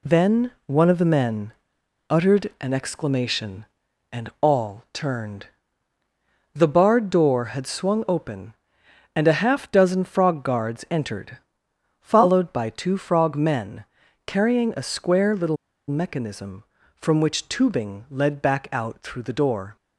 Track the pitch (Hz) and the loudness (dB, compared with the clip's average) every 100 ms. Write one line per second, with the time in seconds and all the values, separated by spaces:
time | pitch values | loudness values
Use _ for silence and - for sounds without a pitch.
0 | 135 165 190 226 247 _ - 143 170 175 | 4 4 4 2 0 _ -2 4 4 4
1 | 170 151 120 107 104 _ _ _ _ _ | 4 4 2 -2 -8 _ _ _ _ _
2 | _ 160 190 202 202 _ 131 131 - - | _ 2 4 2 0 _ -4 -4 -4 -6
3 | 147 131 123 - 107 98 107 _ _ _ | -2 -2 -2 -4 -6 -12 -18 _ _ _
4 | _ 120 117 _ 151 135 107 101 _ - | _ -12 -12 _ 2 2 -2 -10 _ -8
5 | 147 123 107 101 - _ _ _ _ _ | -6 -6 -8 -12 -16 _ _ _ _ _
6 | _ _ _ _ _ 147 156 156 196 240 | _ _ _ _ _ 0 2 4 4 2
7 | 202 175 151 123 117 127 123 - 185 214 | 2 2 4 2 -2 -8 -8 -6 -2 -2
8 | 214 175 - 98 95 - _ _ _ _ | -2 -4 -4 -12 -14 -20 _ _ _ _
9 | _ - 156 151 220 277 - 202 185 185 | _ 0 2 2 0 0 2 4 4 2
10 | 180 - 185 156 135 123 110 117 - 165 | -2 2 2 2 -2 -2 -4 -8 -4 -4
11 | 135 101 - 123 _ _ _ _ _ _ | -4 -8 -10 -20 _ _ _ _ _ _
12 | _ 214 180 185 175 123 113 - 180 190 | _ 4 6 4 0 -4 -6 -4 -4 -4
13 | - 170 160 143 156 135 101 110 - _ | 0 2 2 0 -2 -2 -4 -12 -18 _
14 | _ _ - 196 220 247 233 - - - | _ _ -6 -2 0 0 -2 -4 -8 -6
15 | - 180 202 208 170 156 _ _ - 143 | 0 2 2 0 -2 -4 _ _ -6 -4
16 | 180 143 110 101 101 95 _ _ _ _ | -4 -6 -8 -10 -14 -14 _ _ _ _
17 | - 156 156 - - - 262 151 104 101 | 0 2 2 -2 -8 0 0 0 -6 -12
18 | 120 135 147 143 143 135 - 131 113 - | -12 -2 -2 0 -2 -2 -4 -6 -6 -10
19 | - 127 113 120 143 110 98 - _ | -14 -10 -8 -2 0 -2 -8 -18 _